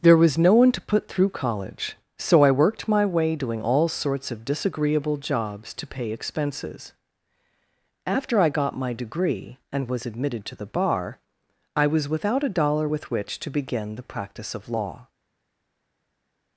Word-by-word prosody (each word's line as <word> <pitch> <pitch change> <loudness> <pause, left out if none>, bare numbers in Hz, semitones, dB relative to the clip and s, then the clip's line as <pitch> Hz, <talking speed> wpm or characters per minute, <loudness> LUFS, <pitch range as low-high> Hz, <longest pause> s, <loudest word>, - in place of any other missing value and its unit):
"There 170 -1 +11
was 165 -3 +5
no 175 +5 +7
one 250 +2 +8
to - - -5
put 210 0 0
through 190 +1 +2
college, 115 - -4 0.2
so 160 -4 +6
I 140 - +8
worked 150 +13 +3
my 210 -1 +4
way 165 -4 +1
doing 115 -7 -4
all 135 +9 +3
sorts 140 -4 -3
of 115 -2 -7
disagreeable 150 - 0
jobs 110 -6 -4
to - - -6
pay 120 -5 -6
expenses. 145 +5 -5 1.1
After 245 -5 +1
I 170 -4 +6
got 145 -1 -1
my 130 -2 -3
degree 125 +3 -3
and 135 -2 -2
was 125 -1 -4
admitted 120 -1 -4
to - - -7
the - - -9
bar - - -1 0.6
I 150 - +4
was 150 -1 +1
without 205 - 0
a 280 - +1
dollar 150 -4 +1
with 150 -3 -4
which 105 -3 -3
to - - -6
begin 120 -7 -3
the 125 - -13
practice 105 -1 -7
of 110 +1 -10
law. 110 -6 -5
145 Hz, 165 wpm, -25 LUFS, 120-165 Hz, 1.1 s, There